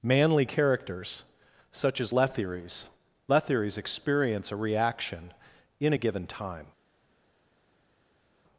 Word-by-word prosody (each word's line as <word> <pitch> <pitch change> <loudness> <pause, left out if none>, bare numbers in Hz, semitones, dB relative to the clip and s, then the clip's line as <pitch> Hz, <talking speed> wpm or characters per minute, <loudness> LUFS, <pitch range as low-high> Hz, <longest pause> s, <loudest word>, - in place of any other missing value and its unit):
Manly 140 +3 +5
characters 125 - 0 0.5
such 135 -1 0
as 120 -1 -2
Lethierry's 110 -10 0 0.4
Lethierry's 130 -8 +2
experience 120 -3 0
a - - -4
reaction 110 -5 -1 0.5
in 150 0 +3
a - - +5
given 105 -8 -2
time. 90 -7 -9
115 Hz, 90 wpm, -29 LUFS, 100-135 Hz, 0.5 s, Manly